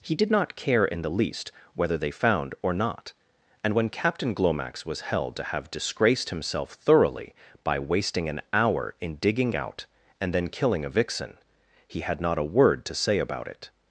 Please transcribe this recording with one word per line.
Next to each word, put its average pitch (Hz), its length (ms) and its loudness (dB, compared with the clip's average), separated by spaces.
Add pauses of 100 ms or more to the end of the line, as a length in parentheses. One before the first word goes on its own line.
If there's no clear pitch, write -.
He - 140 -2
did 214 160 2
not 208 240 0
care 117 300 2
in 85 160 -4
the 80 80 -2
least 92 420 -2 (240)
whether 85 220 2
they 73 140 -2
found 78 500 0
or 92 120 0
not; 101 400 -4 (500)
and 107 100 0
when 113 160 2
Captain 151 460 -2
Glomax 78 500 0
was 78 160 -6
held 67 340 -4
to 65 80 -6
have - 280 -6
disgraced - 580 0
himself 78 440 -6
thoroughly 90 600 4 (300)
by 71 160 0
wasting 82 500 -2
an 73 120 -6 (120)
hour 92 480 0
in 82 140 -6
digging 110 400 0
out 64 300 -6 (340)
and 92 140 -2
then 87 140 0
killing 90 380 0
a 69 40 -6
vixen, - 480 -2 (500)
he - 140 -6
had 80 200 -2
not 85 160 0
a 76 60 0
word 82 420 4
to - 100 -8
say 104 240 0
about 64 280 -4
it. - 240 -16 (180)